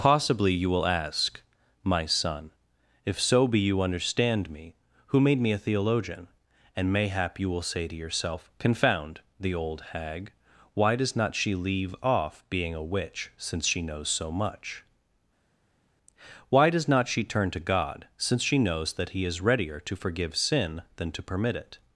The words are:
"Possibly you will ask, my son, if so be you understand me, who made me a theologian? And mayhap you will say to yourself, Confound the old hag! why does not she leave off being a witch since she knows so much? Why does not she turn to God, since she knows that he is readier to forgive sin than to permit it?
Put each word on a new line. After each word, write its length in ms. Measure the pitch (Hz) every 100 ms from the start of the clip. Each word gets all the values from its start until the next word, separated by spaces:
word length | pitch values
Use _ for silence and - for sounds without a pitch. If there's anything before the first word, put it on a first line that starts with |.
"Possibly 500 | 139 147 - 113 101
you 160 | 90 90
will 200 | 90 87
ask, 560 | 87 76 - - - _ _ _ _
my 240 | 95 87 80
son, 420 | - 87 76 78 _ _ _ _ _
if 160 | - 95
so 260 | - 123 131
be 120 | 110
you 240 | 98 95
understand 680 | 92 87 - - 120 110 82
me, 240 | 76 82 _ _ _ _
who 60 | 139
made 200 | 139 139
me 120 | 113
a 80 | 104
theologian? 680 | - 104 104 117 92 87 87 _ _ _ _
And 160 | - 92
mayhap 480 | 101 104 95 87 -
you 120 | 95
will 100 | 87
say 260 | 85 92 82
to 80 |
yourself, 540 | 82 80 - 87 80 - _
Confound 640 | - 117 135 92 76 82 _ _
the 140 | 95
old 280 | 85 80 80 -
hag! 380 | 82 80 82 101 _ _ - -
why 220 | - 104
does 200 | 120 131
not 200 | 117 110
she 180 | - 107
leave 420 | 92 92 95 95 -
off 420 | 131 117 76 - _
being 240 | 92 85
a 80 | 80
witch 480 | 80 98 82 - - _
since 300 | - 87 -
she 160 | 90
knows 260 | 82 76 76
so 220 | - 80
much? 520 | 87 104 - - - _ _ _ _ _ _ _ _ _ _ _ _ _ _ - - -
Why 200 | 131 160
does 200 | 170 147
not 180 | 135 123
she 160 | -
turn 260 | 113 107 95
to 100 | 82
God, 480 | 82 95 76 - - _
since 260 | - 123
she 160 | - 143
knows 320 | 101 80 80
that 200 | - 87
he 120 | 95
is 160 | 90 85
readier 400 | 101 123 78 73
to 160 | -
forgive 400 | 95 95 85 85
sin 460 | - - 151 87 80 - -
than 160 | 85
to 100 | -
permit 320 | - 95 117
it? 220 | 90 - - _